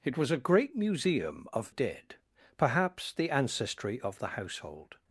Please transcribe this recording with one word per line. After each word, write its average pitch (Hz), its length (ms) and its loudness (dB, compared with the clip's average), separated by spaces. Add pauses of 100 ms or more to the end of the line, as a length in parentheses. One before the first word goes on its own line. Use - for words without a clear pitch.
It 135 140 0
was 147 140 2
a 165 60 4
great 196 380 4
museum 165 760 0
of 113 200 -4
dead, - 480 -4 (400)
perhaps 175 560 2
the 165 180 -2
ancestry 117 680 0
of 101 180 -4
the - 160 -6
household. 78 640 -10 (140)